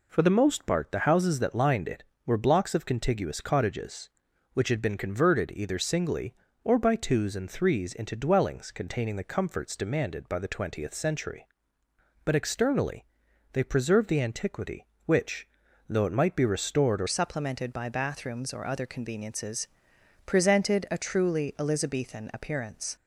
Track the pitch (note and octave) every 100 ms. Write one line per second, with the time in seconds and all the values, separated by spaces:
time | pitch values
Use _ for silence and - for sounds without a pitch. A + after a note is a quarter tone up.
0 | _ - E3 G3+ D4 - - E2+ - G2
1 | C#3+ F3 F3+ C#3+ A2 A2 C#3 A#2+ D#2 -
2 | - _ - A2+ B2 E3 - E3+ - A#2+
3 | - G#2+ E2 - - C#3+ G#2+ - - -
4 | - _ _ _ _ - B2 A2+ A2 G2+
5 | G2 G2+ F3 C3+ F2 - G2 F#2 - E3+
6 | E3+ D#2+ F2+ _ _ _ - A#3+ A3+ A3+
7 | - B2 G#2 G2 F#2 - F#3 A#2+ F2+ -
8 | G#2+ A2+ C#3 G3 A2+ C2 - - F2+ -
9 | A2+ G2+ - - - F2 - - G2 D3+
10 | A2 D#2+ - F2+ F#2+ - F2+ D2+ D2+ -
11 | D#3 D3+ - - - _ _ _ _ _
12 | _ _ - D3+ - - B3 B3 F#2 -
13 | _ _ _ _ _ C3+ B2+ C#3 B2+ G3+
14 | A3 D#3 A#2 - G3+ - - - _ _
15 | - D#3+ - - - _ _ _ - A2
16 | G2 G#2+ F3 E3+ A#2+ F#2+ - D3 C3+ G2+
17 | F#2 - F3 D#3 C#3+ B2+ B2+ A#2+ A#2+ B2
18 | C#3 C#3+ B2+ A#2 C3 A#2 A2 C3 B2+ -
19 | A2+ A2 G#2+ - G#2+ A#2 - _ _ _
20 | _ _ - F#3+ F3+ G3+ G3 G3+ F#3 F3
21 | - F#3+ F3+ D#3+ C#3+ - D3 D3+ D3 C3
22 | B2 A#2 G#2+ - - D3 A2 - - -